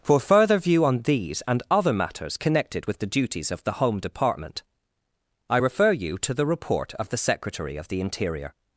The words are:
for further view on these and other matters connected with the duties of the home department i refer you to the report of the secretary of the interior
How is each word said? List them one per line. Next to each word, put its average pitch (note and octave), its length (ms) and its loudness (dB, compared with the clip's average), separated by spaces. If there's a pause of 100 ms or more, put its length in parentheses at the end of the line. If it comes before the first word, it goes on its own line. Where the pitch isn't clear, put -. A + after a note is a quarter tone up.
for C#3+ 180 4
further G#3 380 6
view E3+ 260 2
on B2+ 200 2
these A2+ 440 -2
and B2 220 0
other F3+ 240 2
matters E2 440 -4
connected D3+ 520 -2
with G#2 120 -4
the A2 60 -2
duties F#2+ 460 -4
of F2 120 -8
the G#2 100 -4
home A2+ 260 0
department F2 640 -4 (880)
i B2 60 2
refer D#3 360 2
you F#2 260 -4
to - 160 -4
the C#3 100 0
report A#2 520 -2
of G#2+ 120 -6
the - 80 -4
secretary D#2+ 600 -4
of D#2 100 -12
the F#2 140 -2
interior E2 520 -4 (220)